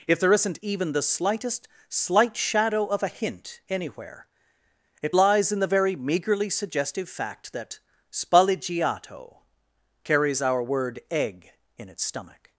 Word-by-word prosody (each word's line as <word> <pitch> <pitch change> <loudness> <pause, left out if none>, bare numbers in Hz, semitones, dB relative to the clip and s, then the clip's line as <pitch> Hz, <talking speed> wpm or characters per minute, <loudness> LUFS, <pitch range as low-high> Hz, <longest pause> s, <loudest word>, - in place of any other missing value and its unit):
If 165 0 +4
there 185 +3 +6
isn't 205 -5 +2
even 200 -5 -3
the 145 0 0
slightest 220 - -1 0.2
slight 215 +4 +3
shadow 215 -1 +2
of 200 0 -2
a - - +2
hint 475 0 -8
anywhere, 180 -6 -7 0.8
it 150 +4 -2
lies 200 +2 +5
in 205 - -1
the 195 - +2
very 195 0 +2
meagerly 185 +9 -1
suggestive 180 -2 -3
fact - - -8
that - - -9 0.3
"spalleggiato" 185 - +1 0.7
carries 145 -2 +2
our 130 -1 +1
word 130 -1 -3
"egg" 100 - -3 0.3
in - - -13
its - - -4
stomach. - - -9
190 Hz, 140 wpm, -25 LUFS, 150-205 Hz, 0.8 s, there